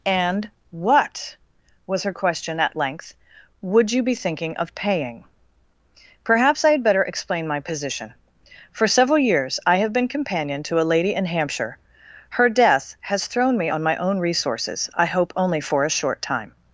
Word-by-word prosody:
"And 190 +2 0 0.2
what," 210 +13 +1 0.5
was 190 -1 -2
her 200 0 -3
question 165 -3 -3
at - - +1
length, 150 +1 -5 0.5
"would 215 +3 +3
you 255 +1 +2
be 250 0 0
thinking 165 -6 -5
of 170 +1 -5
paying?" 165 - -3 1.0
"Perhaps 275 +7 +4
I 310 - +8
had 300 -4 +2
better 200 -4 +4
explain 180 -2 -4
my 145 -1 -2
position. 140 -7 -7 0.6
For 220 - +1
several 255 +8 +5
years 170 - +1
I 175 +1 +5
have 215 +3 0
been 250 0 +1
companion 170 - -4
to 165 +2 -1
a 160 0 +1
lady 170 +5 +2
in 195 -1 -2
Hampshire. 160 -4 -3 0.5
Her 245 0 +4
death 220 - +3
has 200 -1 -3
thrown 250 0 +1
me 170 - -1
on 155 0 -2
my 160 0 +1
own 190 +2 -1
resources, 170 -1 -2
I 170 - +3
hope 175 0 0
only 185 -4 0
for 145 -1 0
a 150 - 0
short 155 - -1
time. - - -4
180 Hz, 170 wpm, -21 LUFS, 160-220 Hz, 1.0 s, I